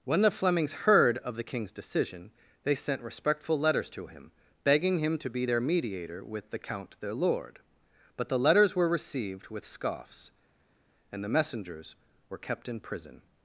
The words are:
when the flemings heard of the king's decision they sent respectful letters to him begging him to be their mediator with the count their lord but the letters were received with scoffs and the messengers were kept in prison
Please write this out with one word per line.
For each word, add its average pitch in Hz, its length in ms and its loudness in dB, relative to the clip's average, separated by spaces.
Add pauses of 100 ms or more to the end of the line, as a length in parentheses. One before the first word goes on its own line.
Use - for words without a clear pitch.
when 156 180 2
the 214 100 6
flemings 175 420 2 (160)
heard 139 300 6
of 120 160 -6
the 117 80 -4
king's 113 280 -4
decision 101 600 -4 (320)
they 147 100 2
sent 139 300 -2
respectful 147 560 0
letters 143 320 2
to 87 160 -8
him 76 240 -16 (320)
begging 160 360 4
him 156 180 0
to 139 120 -4
be 123 160 -2
their 120 160 2
mediator 107 640 -2
with 107 280 -8
the 113 80 -6
count 98 400 -10
their 107 160 -4
lord 120 420 -2 (580)
but 123 140 -6
the 131 80 0
letters 175 380 6
were 175 120 2
received 117 600 -4
with 107 180 -8
scoffs - 640 -8 (800)
and 101 100 -6
the 107 140 -4
messengers 90 600 -4 (340)
were 92 80 -8
kept - 300 -8
in 117 120 -6
prison 82 440 -12 (220)